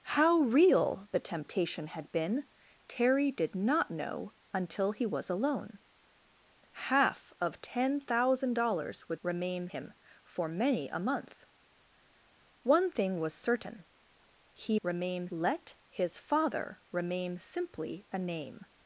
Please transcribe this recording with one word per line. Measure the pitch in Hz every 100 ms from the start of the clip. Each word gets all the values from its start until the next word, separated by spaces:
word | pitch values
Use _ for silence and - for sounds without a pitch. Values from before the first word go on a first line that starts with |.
How | - 285 320 339
real | 262 254 370 208 147 190 202
the | 180
temptation | - 160 147 - 170 - 151
had | 160 147
been, | 165 160 247 - _ - - -
Terry | - 247 269 285
did | 277 -
not | 185 208 311 -
know | 160 - - 196 _ _
until | 190 180 - 196
he | 208
was | 233 143 -
alone. | 180 277 254 - - _ _ _ _ _ _ _ _ _
Half | - - 269 233 - - -
of | 170 -
ten | - 240 262 285
thousand | - 240 254 254 254
dollars | 240 233 180 - - -
would | 160
remain | 175 175 180 180 180
him | 175 - - - -
for | - - 160
many | 165 262 214 139
a | 165
month. | 202 269 - - - _ _ _ _ _ _ _ _ _ _ _
One | 233 311 370
thing | - 190 180
was | 160
certain. | - - 240 - 214 - _ _ _ _ _ _
He | - - 214
remain | 175 175 180 180 180
let | 165 175 320 - - _
his | - 180 -
father | - 294 311 160 - - _
remain | 180 175 180 180 180
simply | - 349 349 - 160 165 -
a | 190
name. | 180 165 139 113 - _